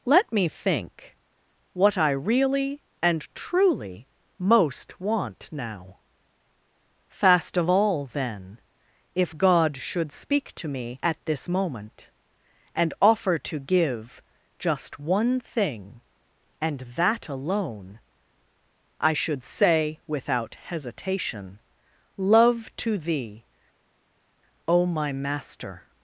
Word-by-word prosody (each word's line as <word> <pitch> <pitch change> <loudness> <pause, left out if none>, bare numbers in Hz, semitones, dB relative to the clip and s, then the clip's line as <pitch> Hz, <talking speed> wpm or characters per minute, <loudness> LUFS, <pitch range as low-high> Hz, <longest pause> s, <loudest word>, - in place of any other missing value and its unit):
Let 305 - +5
me 200 -5 +3
think 155 - -4 0.6
what 205 +3 +4
I 155 -5 +3
really 270 - +1 0.2
and 170 -3 +3
truly 315 - 0 0.3
most 185 - +2
want 210 +2 -3
now. 110 - -9 1.1
Fast 180 -1 +4
of 175 -1 +1
all, 185 -5 +3
then, 110 -6 -6 0.5
if 180 -3 0
God 170 -5 +4
should 160 +4 -2
speak 285 - -1
to 160 - -6
me 125 -2 -6
at 165 -3 0
this 155 0 -3
moment 165 - -4 0.6
and 170 -1 +1
offer 200 -6 +5
to 155 - -4
give 135 -7 -1 0.4
just - - -2
one 210 - +1
thing, 120 - -4 0.6
and 150 -5 -2
that 170 - 0
alone, 135 - -4 1.0
I 155 0 +4
should 145 -4 -1
say 155 +2 +3
without 125 -6 -3
hesitation, 125 - -5 0.6
Love 225 +4 +5
to 220 -3 -1
Thee, 130 - -5 1.2
O 175 +1 +4
my 155 -4 -1
Master! 140 +1 -5
160 Hz, 105 wpm, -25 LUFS, 130-195 Hz, 1.2 s, Let